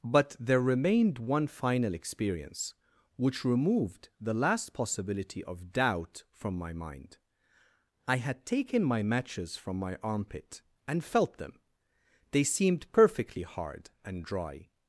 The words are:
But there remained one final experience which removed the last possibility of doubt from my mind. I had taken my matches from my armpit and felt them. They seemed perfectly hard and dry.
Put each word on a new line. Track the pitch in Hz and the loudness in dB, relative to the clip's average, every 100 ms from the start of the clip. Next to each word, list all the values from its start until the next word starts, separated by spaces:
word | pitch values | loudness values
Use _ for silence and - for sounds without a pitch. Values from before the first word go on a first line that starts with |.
But | 117 143 139 - | 4 2 2 -4
there | 117 127 | 2 4
remained | 127 127 160 233 220 127 | 4 2 4 4 4 0
one | 113 147 147 | -2 0 0
final | - 127 127 113 | -2 0 2 0
experience | 85 - - 104 85 73 - - _ _ _ _ - | -2 -8 -2 -2 -2 -6 -10 -10 _ _ _ _ 0
which | 131 - | 0 0
removed | 131 123 156 233 104 - - _ | 2 2 4 2 0 -6 -20 _
the | 107 | -4
last | 110 147 220 - | 0 2 0 -4
possibility | - 117 - 98 98 95 92 | -4 -4 -2 -4 -4 -6 -8
of | - 90 90 | -10 -10 -6
doubt | 127 127 90 82 - _ | 0 2 0 -6 -14 _
from | _ 104 90 | _ -6 -4
my | 85 | -6
mind. | 82 80 69 - - _ _ _ _ _ _ _ _ - | -8 -10 -12 -18 -20 _ _ _ _ _ _ _ _ -2
I | 127 | -2
had | 127 127 - | -2 -6 -2
taken | 262 - 240 | -2 0 2
my | 160 113 | 2 2
matches | 104 120 - - 85 - | 2 0 -2 -8 -8 -8
from | - 92 | -6 -4
my | 95 92 | -4 -4
armpit | 110 107 101 - _ - _ _ - | -4 -4 -4 -10 _ -20 _ _ -6
and | 165 | -6
felt | - 240 185 - | 0 2 2 -2
them. | 73 - _ _ _ _ _ _ _ | -12 -14 _ _ _ _ _ _ _
They | 143 | 0
seemed | 143 - 190 175 - | 0 2 2 2 2
perfectly | - 214 - 113 - | 6 6 6 -6 -8
hard | 85 - 78 - - _ 104 | -8 -8 -8 -10 -18 _ -10
and | 92 | -10
dry. | 82 98 80 71 85 _ | -6 -6 -6 -10 -18 _